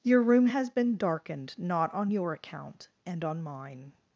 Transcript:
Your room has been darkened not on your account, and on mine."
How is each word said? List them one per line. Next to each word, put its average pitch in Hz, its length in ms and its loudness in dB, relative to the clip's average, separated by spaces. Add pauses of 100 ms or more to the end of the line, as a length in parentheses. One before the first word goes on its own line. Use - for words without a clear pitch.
Your 247 200 6
room 247 240 6
has 254 240 0
been 240 260 0
darkened 160 640 -4
not 170 360 0
on 202 180 0
your 180 220 0
account, - 560 -14 (160)
and 170 200 -6
on 160 180 -4
mine." 139 500 -12 (220)